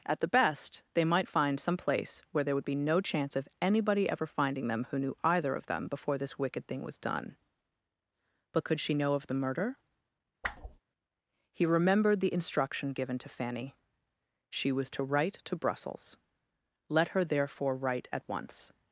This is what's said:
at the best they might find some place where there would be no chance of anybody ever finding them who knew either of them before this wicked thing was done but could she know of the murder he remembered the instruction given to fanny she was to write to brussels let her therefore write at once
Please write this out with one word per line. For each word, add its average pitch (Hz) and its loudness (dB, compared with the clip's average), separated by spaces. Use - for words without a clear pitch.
at 156 0
the 185 2
best 180 2
they 165 6
might 170 4
find 143 2
some 175 0
place 113 -2
where 147 2
there 139 2
would 139 0
be 143 0
no 151 2
chance 143 -2
of 139 -2
anybody 202 2
ever 160 -2
finding 139 -2
them 113 0
who 139 -2
knew 135 -2
either 156 2
of - -8
them - -4
before 139 -2
this 135 -6
wicked 139 -2
thing 135 -6
was 123 -10
done - -6
but 160 0
could 160 0
she - 0
know 143 2
of 143 -2
the - -2
murder 135 -2
he 175 0
remembered 190 4
the 190 2
instruction 139 -2
given 127 -2
to 135 -10
fanny 120 -6
she - -2
was 131 0
to 135 -2
write 143 0
to - -4
brussels - -4
let 160 4
her 185 2
therefore 143 0
write 131 -2
at 135 -6
once - -8